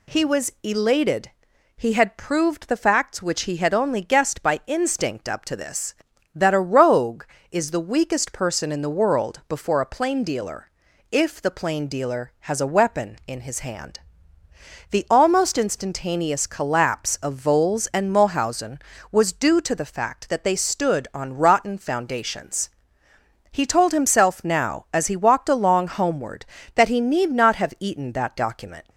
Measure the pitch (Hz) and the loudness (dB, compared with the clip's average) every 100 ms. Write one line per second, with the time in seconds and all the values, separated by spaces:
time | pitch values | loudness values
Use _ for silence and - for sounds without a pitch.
0 | - 311 302 285 240 _ 208 214 214 285 | -2 -2 2 0 -2 _ -6 -2 0 2
1 | 247 120 - _ _ _ _ - 226 220 | 0 -2 -6 _ _ _ _ -4 -2 2
2 | 214 - - 294 330 302 - 240 208 214 | 0 -2 -4 0 0 -2 -8 0 2 2
3 | - - 175 165 - 170 175 208 285 226 | -2 -6 -4 -4 -4 -2 0 0 0 -4
4 | 180 269 277 - 156 156 - 320 349 - | 2 2 2 -2 -2 -2 -4 -2 -2 -2
5 | 143 110 - 104 - 113 73 - - - | -4 -4 -8 -8 -8 -10 -8 -10 -10 -12
6 | _ _ _ 156 190 196 180 240 339 185 | _ _ _ 0 2 2 4 6 8 6
7 | 117 117 - - _ 175 151 170 165 277 | 2 -6 -20 -20 _ -6 -2 -4 -2 -2
8 | 330 320 - - 180 - 160 147 147 160 | 0 -2 -4 -2 -2 -2 -4 -4 -4 0
9 | 214 135 107 - _ 147 - 147 131 - | 2 2 -2 -10 _ -8 0 0 0 -4
10 | 254 269 196 131 98 67 _ _ _ _ | -4 -2 -4 -4 -6 -12 _ _ _ _
11 | _ 277 320 - 190 - 170 151 143 135 | _ 0 0 -2 -6 -4 -6 -4 -6 -6
12 | 127 123 123 _ - 143 139 175 226 - | -4 -6 -8 _ -8 -4 0 2 2 -2
13 | 104 107 - 127 127 120 131 104 69 - | -8 -12 -14 -12 -10 -10 -10 -12 -14 -18
14 | - _ - _ _ - - - - 202 | -20 _ -20 _ _ -20 -20 -20 -4 -4
15 | - 233 320 370 359 - 208 - 190 175 | 2 4 6 4 2 0 -2 -4 -8 -6
16 | 180 170 160 139 - - 143 160 151 - | -4 -2 -2 -4 -6 -4 0 2 2 0
17 | - - 147 135 143 151 165 220 - 190 | -6 -6 -6 -4 2 4 2 0 -4 -4
18 | 196 202 208 165 117 120 110 135 - - | 0 2 2 2 -2 -4 -10 -14 -20 -20
19 | - 208 208 - 294 339 - 202 143 - | 0 2 2 2 2 2 0 -6 -6 -6
20 | 117 - - 165 196 180 - - 285 165 | -8 -8 -6 -4 -2 -2 -4 -2 0 0
21 | 127 143 135 131 165 202 202 196 - 123 | -4 -10 -10 2 4 4 0 -8 -6 -6
22 | 120 127 110 - - - - _ _ _ | -4 -8 -8 -12 -10 -8 -8 _ _ _
23 | _ _ _ _ _ - 277 330 359 311 | _ _ _ _ _ -4 0 2 2 2
24 | 269 233 185 - 170 160 117 69 _ 165 | 2 4 4 2 -2 0 -2 -6 _ -4
25 | 165 190 214 262 - 262 190 185 180 - | -2 2 4 4 2 2 4 2 0 -2
26 | 175 156 110 - - - - - 220 240 | -2 -2 -8 -12 -18 -20 -4 2 2 2
27 | 240 320 370 247 226 202 190 - 196 156 | 2 0 0 4 4 4 -4 -4 -8 -6
28 | 131 123 120 - 113 - 98 82 - | -6 -4 -4 -2 -4 -4 -16 -18 -20